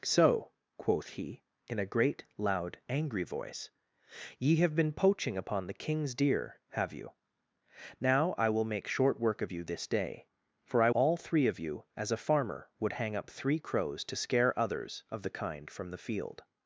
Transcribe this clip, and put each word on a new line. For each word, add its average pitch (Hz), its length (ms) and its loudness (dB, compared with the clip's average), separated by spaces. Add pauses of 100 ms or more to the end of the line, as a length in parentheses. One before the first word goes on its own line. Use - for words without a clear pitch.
"So," - 460 6 (280)
quoth 85 320 0
he, 92 340 -10 (240)
in 117 100 -4
a 101 80 -2
great, 120 380 0 (120)
loud, 92 440 -2 (100)
angry 131 340 -2
voice, 67 460 -8 (680)
"ye 147 160 4
have 160 200 2
been 156 180 2
poaching 170 440 2
upon 95 300 -2
the 95 80 -6
King's 156 400 -4
deer, 110 440 0 (120)
have 98 200 -2
you? 58 200 -12 (880)
Now 135 360 2
I 113 140 2
will 110 160 2
make 110 220 -4
short 131 320 2
work 113 240 2
of 92 100 -4
you 87 100 -4
this 85 240 -6
day, 92 420 -2 (360)
for 120 180 2
I 113 100 6
all 135 260 2
three 156 280 2
of 101 140 2
you 78 260 -4 (100)
as 107 160 -4
a 113 60 2
farmer 120 520 0 (100)
would 104 140 0
hang 107 220 -4
up 95 140 -4
three 147 300 0
crows 80 460 -2
to - 100 -8
scare 123 440 2
others 82 520 -2
of 110 100 -6
the 95 100 -4
kind 78 380 -6
from 92 220 -8
the 90 100 -8
field. 87 420 -6 (220)